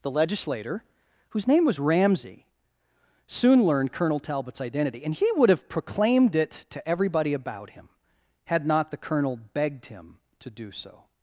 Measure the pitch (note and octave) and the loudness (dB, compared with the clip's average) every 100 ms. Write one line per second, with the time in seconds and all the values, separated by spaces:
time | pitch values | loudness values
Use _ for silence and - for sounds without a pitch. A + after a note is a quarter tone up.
0 | C#3 C#3 D#3+ G3+ - A#2 G#2+ F#3+ _ _ | -4 -2 -2 -2 -4 -6 -6 -10 _ _
1 | _ _ _ G#3+ G#3+ D#4 D#4 D3 D3 E3 | _ _ _ -4 2 4 4 2 2 4
2 | G3 F3+ A2 G2 _ _ _ _ _ _ | 4 2 -2 -20 _ _ _ _ _ _
3 | _ _ _ - B3 C4 F#3+ C#3 C3+ - | _ _ _ 2 6 6 6 2 0 -2
4 | E3+ D3 - C#3 B2+ - B2 C#3 D3 A#2+ | -2 -2 -4 -8 -8 -10 -6 -2 -4 -4
5 | D3+ D#3 A4 G4+ A#3 F3 _ E3 - - | -8 0 0 4 6 4 _ -8 -6 -2
6 | G#3+ B3+ B3+ D#3+ D#3 - - C#3 D#3+ E3+ | 2 4 4 2 -2 -6 -14 -12 -4 -2
7 | G3 D#3+ D3+ C#3+ B2 G#2 - - D#2 _ | 0 0 0 -4 -6 -12 -16 -20 -20 _
8 | _ _ _ _ - E3+ D3 D#3 D3+ - | _ _ _ _ -4 -2 2 0 0 -10
9 | - D3+ C#3 A#2+ A2 D3 D3+ C3+ - G2+ | -4 -2 -2 -4 -8 -4 -4 -6 -18 -18
10 | E2 E2 _ _ B2+ G#2+ G#2+ - G2 F2+ | -20 -20 _ _ -18 -14 -14 -14 -16 -20
11 | _ _ | _ _